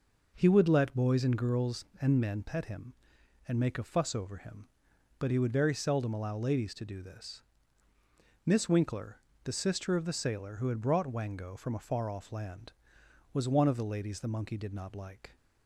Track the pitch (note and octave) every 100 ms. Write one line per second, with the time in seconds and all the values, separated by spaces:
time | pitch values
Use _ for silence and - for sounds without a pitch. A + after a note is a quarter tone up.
0 | _ _ _ - F3+ G3+ E3 D3+ C3+ B2+
1 | B2+ B2+ C3 A#2 A#2+ B2 B2 A#2+ - -
2 | C#3 C3+ A2 G#2 - D#3+ - F#2+ G#2 -
3 | _ _ _ _ - A#2+ B2 A#2+ A2 F3
4 | D3+ A2+ F#2+ G2 - G#2 G#2 _ _ _
5 | _ _ C3+ B2+ B2 C3 D3+ C#3 - C#3
6 | A#2+ G#2+ G#2+ G#2+ A#2+ C#3+ G#2 - G#2 G2
7 | F#2 F#2 - - _ _ _ _ _ _
8 | _ _ _ _ - G#3+ - E3+ D#3 G#2+
9 | G#2 - _ _ - - F#3+ F3+ - F3+
10 | E3+ D#3+ C3 G#2 G2 G#2+ B2+ A#2 A#2+ E3+
11 | E3 A#2 G#2+ G2 F2+ G2 B2 A2 - B2
12 | A2 G2+ - A2 G#2 F#2 A2 _ _ -
13 | - - _ D3 B2 C#3 D3 A#2+ G#2+ G#2
14 | G#2 G2 A#2 A2 G#2+ A2 G#2 G2+ F#2 G2
15 | F#2+ F#2+ - _ _ _